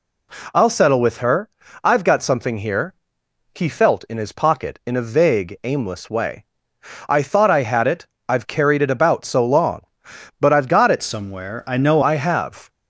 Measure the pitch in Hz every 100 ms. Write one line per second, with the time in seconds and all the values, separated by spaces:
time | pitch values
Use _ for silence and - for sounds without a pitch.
0 | _ _ _ - - 165 226 226 160 131
1 | 120 - 120 160 220 _ - - 180 226
2 | 180 147 - 123 127 110 107 101 170 _
3 | _ _ _ _ _ - 170 - 220 104
4 | - 113 107 - 156 156 80 - - 123
5 | 117 127 170 110 90 98 120 143 104 87
6 | - 110 90 60 _ _ _ _ - -
7 | - 147 135 202 208 156 117 120 120 170
8 | - _ - 127 - - 147 147 139 123
9 | 170 127 - 131 120 143 151 85 _ _
10 | - - - _ 143 147 127 180 240 151
11 | - 110 101 95 95 117 - 127 143 156
12 | 135 156 156 151 69 - - _